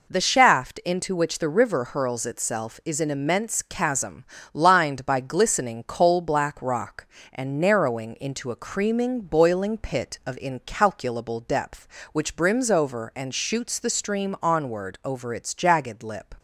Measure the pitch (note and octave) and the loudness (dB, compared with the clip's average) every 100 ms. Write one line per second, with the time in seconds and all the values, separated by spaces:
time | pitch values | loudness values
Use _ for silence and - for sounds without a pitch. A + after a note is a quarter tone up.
0 | _ F#3 - C4 B3 D3 B2+ - F3 F3+ | _ -2 2 8 8 6 0 -8 -4 -4
1 | - F3+ E3 - D#3+ E3+ B3 D#3 A#2+ D3 | -2 0 0 0 0 2 2 2 -2 -2
2 | B2+ A#2+ A#2+ - - A2+ A2+ - - D3 | -2 -2 -6 -6 -6 -4 -6 -10 -8 -4
3 | D3+ C#3 C#3+ F#3 A3+ - - - E3 C3+ | -2 -2 0 0 -2 -6 -8 -4 -2 -2
4 | G#2 D#2+ - - - C#3+ E3+ F#3 D3+ C3 | -6 -12 -20 -20 -14 4 6 6 4 -2
5 | C3 C3+ C3 E3 A3 - B2 A2+ - - | -2 -2 0 2 2 2 -4 -8 -12 4
6 | F3 F3+ E3 D3 D3 - B2+ A#2+ G2+ - | 4 4 2 0 0 -4 -2 -2 -4 -14
7 | _ - - - C3+ C#3+ F3+ G#3 C#3+ A2+ | _ -20 -16 -8 -6 0 2 4 2 -2
8 | A2+ - C#3 C3+ B2+ A2 - G3 G#3 A#3 | -8 -8 -8 -6 -8 -8 -8 -4 -2 0
9 | B3 B3+ F#3 D#3 E3+ F3+ G3+ A3 - C3+ | -2 -4 0 6 6 4 -2 -6 -4 -4
10 | G2 - - B2+ C3 B2+ - - G#3 - | -4 -10 -10 -8 -8 -8 -10 2 2 2
11 | B2 A#2 A#2 A#2 A2+ C3+ - - - - | -4 -4 -6 -8 -2 -2 -2 -14 -20 -20
12 | - D3+ D3+ - F3 A#3+ A#3+ F3+ C#3+ A#2+ | -4 -4 -4 0 2 2 2 2 2 -4
13 | A2+ B2+ C3 - - A3+ A#3+ - A#3 - | -8 -8 -8 -6 -2 -4 -4 -6 -2 -4
14 | - G3+ G3 G3 E3 E3 C3+ G#2+ F#2+ - | -2 -2 -2 -2 0 0 -2 -6 -8 -8
15 | C#3 C3 A#2+ A2 - - F3 E3 B2 G#2+ | -8 -6 -6 -8 -8 0 4 4 2 -12
16 | A2 G#2 - - | -10 -10 -12 -18